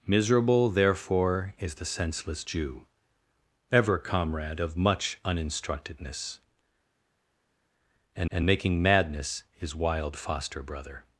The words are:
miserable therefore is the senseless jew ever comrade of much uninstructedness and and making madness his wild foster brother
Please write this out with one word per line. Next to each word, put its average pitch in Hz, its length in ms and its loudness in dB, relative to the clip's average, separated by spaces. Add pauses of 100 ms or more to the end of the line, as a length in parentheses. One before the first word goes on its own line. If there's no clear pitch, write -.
miserable 120 640 4
therefore 95 880 2
is 90 160 -6
the 87 100 -10
senseless - 580 -6
jew 69 460 -6 (840)
ever 107 280 4
comrade 80 600 -2
of 82 160 -2
much 92 480 2
uninstructedness 78 1160 -6 (1800)
and 87 160 -2
and 82 140 0
making 92 380 2
madness 87 600 2 (100)
his 80 200 -10
wild 80 420 -2
foster - 460 -8
brother 69 440 -12 (140)